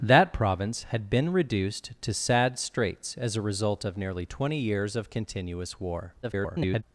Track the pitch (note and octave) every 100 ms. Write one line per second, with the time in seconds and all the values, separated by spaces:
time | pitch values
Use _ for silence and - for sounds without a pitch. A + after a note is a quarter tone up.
0 | G#2+ C#3 F#3 - G#2 F#2 G2+ A#2 - A#2
1 | G2+ A#2+ D#3+ F#3 C#3 G#2 F#2+ - - -
2 | - G2+ - B2 B2+ B2+ - - G#2 -
3 | - - A#2+ G#2+ G#2 G2+ G#2+ G2+ G#2 F#2+
4 | F#2+ F2+ F2+ - C#3 D#3 A2+ G2+ G2+ A2
5 | G#2 A#2 G#2+ G2+ F2+ F2 F2+ - F#2 E2+
6 | F2 - A#2+ G2 G2+ - F#2+ G#2+ -